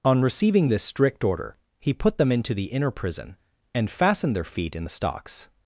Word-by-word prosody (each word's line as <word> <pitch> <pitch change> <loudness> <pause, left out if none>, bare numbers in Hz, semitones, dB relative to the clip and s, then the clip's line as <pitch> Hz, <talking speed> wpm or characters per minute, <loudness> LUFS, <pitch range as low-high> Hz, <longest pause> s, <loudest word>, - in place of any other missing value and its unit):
On 130 -1 +5
receiving 200 +6 +4
this 110 -5 +2
strict 135 0 +2
order, 95 -3 -2 0.2
he 145 -2 -1
put 215 +10 0
them 150 -5 +3
into 120 -1 0
the 100 -1 -4
inner 135 +7 -2
prison 95 -9 -7 0.4
and 110 -4 0
fastened 180 - +2
their 90 - -3
feet 85 0 -7
in 85 0 -7
the 85 - -8
stocks. - - -4
130 Hz, 200 wpm, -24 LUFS, 100-145 Hz, 0.4 s, On